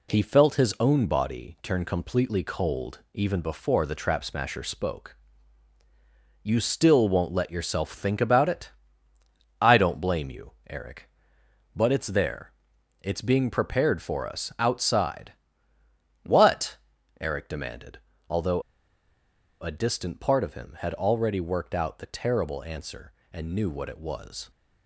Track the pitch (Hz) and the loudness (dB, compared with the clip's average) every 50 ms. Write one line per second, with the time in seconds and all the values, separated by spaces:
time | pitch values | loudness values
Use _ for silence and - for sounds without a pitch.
0 | _ - - 107 98 - - 143 147 147 - - 127 107 92 _ 113 135 147 147 | _ 0 0 0 0 6 6 6 6 6 4 2 0 0 2 _ 2 2 4 2
1 | 113 80 78 69 67 67 65 62 60 69 82 _ - - 95 90 87 - 98 87 | 2 2 0 0 0 -2 -6 -10 -12 -16 -18 _ -6 -4 -2 -2 -2 -2 -4 -4
2 | 82 - - 123 127 131 110 95 - - - - 95 80 69 64 62 60 - - | -4 0 0 0 0 2 0 -2 -2 -2 -4 -2 -2 -2 -2 -2 -6 -8 -12 -16
3 | _ _ _ - 101 98 98 90 80 82 78 - - 147 131 95 78 71 76 - | _ _ _ -2 0 0 0 0 -2 -4 -6 -4 -2 0 2 2 2 0 -4 -4
4 | - - 78 71 - - - 73 67 67 - 71 69 - - - 101 - - - | -2 -2 -2 -2 -4 -6 -6 -6 -6 -6 -8 -8 -8 -10 -8 -6 -6 -6 -6 -8
5 | _ - - _ _ _ _ _ _ _ _ _ _ _ _ _ _ _ _ _ | _ -20 -20 _ _ _ _ _ _ _ _ _ _ _ _ _ _ _ _ _
6 | _ _ _ _ _ _ _ _ _ 107 113 117 - - - - 165 165 156 131 | _ _ _ _ _ _ _ _ _ 0 2 2 2 -2 0 4 6 6 8 8
7 | 110 101 92 90 87 80 87 92 90 - 85 87 82 - - 82 78 - - - | 6 6 4 2 2 2 0 -2 -2 -2 -4 -6 -6 -2 -2 -2 -2 -4 -6 -4
8 | - 98 104 - 120 110 123 127 147 170 170 - - - - _ _ _ _ _ | -2 -2 0 0 2 4 4 4 4 2 -2 -6 -10 -20 -20 _ _ _ _ _
9 | _ _ _ _ _ _ _ _ _ _ _ _ 107 117 120 113 95 87 71 73 | _ _ _ _ _ _ _ _ _ _ _ _ 8 8 8 8 6 4 2 0
10 | 82 92 90 80 71 67 62 - - 60 - _ _ - 69 67 57 58 65 - | -2 0 0 0 -2 -6 -10 -14 -16 -18 -20 _ _ -12 -12 -10 -10 -12 -16 -18
11 | - _ _ _ _ _ _ _ _ _ _ _ _ _ _ 87 110 123 135 131 | -20 _ _ _ _ _ _ _ _ _ _ _ _ _ _ 0 2 2 2 0
12 | - - 95 101 87 64 - - - - _ _ _ _ _ _ _ _ _ _ | -2 0 0 0 0 0 -4 -8 -14 -20 _ _ _ _ _ _ _ _ _ _
13 | - 95 98 - - 110 127 135 131 117 - - 107 - - 127 147 156 107 82 | -6 -6 -6 -4 0 2 2 2 2 0 0 -2 -2 0 0 0 2 2 0 -2
14 | - - 80 69 62 52 - - - - - - 117 120 120 - - - 120 107 | -4 -6 -4 -4 -4 -6 -8 -10 -12 -12 -6 -2 0 0 0 0 -2 0 2 2
15 | 90 69 - 50 - - - _ _ _ _ _ _ _ _ _ _ _ _ _ | 0 0 -4 -12 -16 -20 -20 _ _ _ _ _ _ _ _ _ _ _ _ _
16 | _ _ _ _ _ - 104 160 214 - - - - - - _ _ _ _ _ | _ _ _ _ _ 4 6 8 8 6 6 0 -8 -10 -10 _ _ _ _ _
17 | _ _ _ _ - 80 76 69 - _ 78 73 69 60 58 57 - - - - | _ _ _ _ -4 -4 -4 -4 -6 _ -8 -6 -6 -8 -10 -12 -16 -18 -20 -20
18 | _ _ _ _ _ _ - 85 82 92 87 87 - _ _ _ _ _ _ _ | _ _ _ _ _ _ -2 0 2 2 0 0 -2 _ _ _ _ _ _ _
19 | _ _ _ _ _ _ _ _ _ _ _ _ 78 82 78 76 113 117 - - | _ _ _ _ _ _ _ _ _ _ _ _ -10 -10 -4 -2 -2 -2 -2 -4
20 | - 90 80 - - - 135 135 104 78 - - 58 - - - - 87 80 - | -6 -8 -8 -4 0 2 2 2 2 -2 -6 -14 -16 -16 -12 -6 -6 -6 -6 -2
21 | 92 101 117 113 113 110 101 95 85 82 92 87 85 _ - 87 82 76 - - | 0 0 2 2 0 0 0 -2 -2 -2 -4 -4 -4 _ -4 -4 -4 -4 -6 -12
22 | - _ - - - 123 123 110 85 73 73 67 62 80 80 76 - - - - | -18 _ -14 -6 -4 -2 0 0 -2 -4 -6 -10 -8 -10 -10 -10 -10 -12 -14 -16
23 | 76 - _ _ _ _ - 82 80 82 87 104 110 90 71 69 69 67 - 76 | -18 -20 _ _ _ _ -10 -8 -8 -4 -4 -2 -2 -2 -4 -6 -8 -8 -10 -10
24 | 80 80 69 55 50 - - - - - _ _ _ _ _ _ _ | -8 -8 -8 -8 -10 -14 -14 -16 -16 -16 _ _ _ _ _ _ _